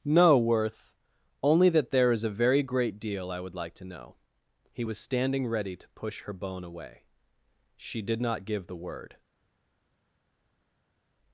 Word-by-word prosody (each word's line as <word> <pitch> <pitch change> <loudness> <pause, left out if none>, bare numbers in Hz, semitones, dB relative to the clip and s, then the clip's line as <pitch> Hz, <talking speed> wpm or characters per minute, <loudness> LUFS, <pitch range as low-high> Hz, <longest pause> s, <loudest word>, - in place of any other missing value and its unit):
"No, 155 0 +8
Worth. 115 -2 0 0.5
Only 165 +6 +7
that 155 -7 +2
there 125 -2 +5
is 115 -2 0
a 110 - 0
very 120 +7 +3
great 125 -5 -1
deal 100 -4 -5
I 90 0 -5
would 90 0 -9
like 85 -1 -7
to 95 - -14
know." 90 -3 -14 0.6
He 120 - -5
was 110 -2 -4
standing 130 +1 -1
ready 105 -5 -3
to - - -22
push - - -8
her 105 - -8
bone 95 -1 -7
away. 85 -1 -13 0.7
She 115 - -7
did 115 +2 -2
not 115 -5 -2
give 105 -4 -4
the 90 - -10
word. 85 +1 -10
110 Hz, 160 wpm, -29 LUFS, 95-130 Hz, 0.7 s, No